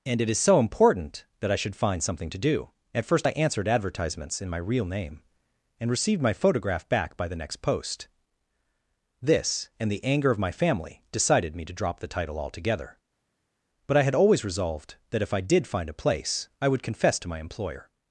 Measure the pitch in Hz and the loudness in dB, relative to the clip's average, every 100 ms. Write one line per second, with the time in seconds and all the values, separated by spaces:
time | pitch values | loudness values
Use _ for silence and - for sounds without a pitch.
0 | - 120 113 110 - 180 113 - 226 107 | -2 0 2 2 6 6 4 6 4 6
1 | 71 - _ _ 101 98 107 98 110 90 | -6 -12 _ _ -2 0 -2 0 0 0
2 | - 80 80 92 135 120 62 _ _ 120 | -2 -4 -6 -2 0 0 -4 _ _ -6
3 | - 165 139 143 156 - 98 120 98 87 | 0 2 2 0 0 0 2 2 0 -2
4 | 82 82 71 - 95 85 87 127 90 98 | -4 -4 -10 -8 -6 -4 -2 -2 -2 -4
5 | 80 76 _ _ _ _ _ _ 117 123 | -8 -12 _ _ _ _ _ _ -2 0
6 | - 208 127 107 196 139 95 87 - 117 | 0 2 2 4 2 2 0 -4 0 0
7 | 80 - 87 85 76 - - 101 - - | 0 -4 -6 -6 -8 -6 -2 -2 -4 -12
8 | - _ _ _ _ _ _ _ _ _ | -14 _ _ _ _ _ _ _ _ _
9 | _ _ 127 139 - - - _ 110 101 | _ _ 2 2 2 -6 -8 _ -2 -2
10 | 127 143 139 104 92 - 175 113 80 - | 0 2 2 2 -2 0 0 0 -6 -16
11 | _ - - 139 85 85 82 90 92 - | _ -4 2 2 2 -8 -10 -4 -4 -4
12 | - 92 78 76 69 87 92 101 65 _ | -6 -6 -4 -6 -8 -4 -2 -2 -4 _
13 | _ _ _ _ _ _ _ _ - 143 | _ _ _ _ _ _ _ _ 2 4
14 | 135 131 202 190 104 87 87 78 - - | 4 6 6 6 2 -2 -2 -4 -10 -20
15 | _ 113 101 101 92 180 113 95 80 - | _ -2 0 -2 2 2 2 -4 -4 -2
16 | 143 78 - - - _ 139 135 - 110 | -2 -2 -4 -6 -8 _ 0 0 -2 0
17 | 165 - 90 80 82 - 92 65 - _ | 0 0 -6 -8 -10 -8 -8 -8 -16 _
18 | _ | _